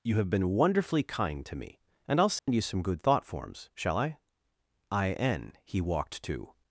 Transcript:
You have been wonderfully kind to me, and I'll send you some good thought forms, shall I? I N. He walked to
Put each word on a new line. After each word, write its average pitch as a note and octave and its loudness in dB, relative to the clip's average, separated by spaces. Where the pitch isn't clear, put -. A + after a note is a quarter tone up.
You A2+ 2
have G2+ 2
been F#2+ 4
wonderfully E3 2
kind D2 -2
to - -10
me, - -10
and C#3 2
I'll G3+ 4
send - -2
you A2 4
some F#2+ -2
good F2 -2
thought C#3 4
forms, - -10
shall E2+ -2
I? D3 -2
I G2 0
N. F2 -2
He - -2
walked E2+ -2
to A#1 -6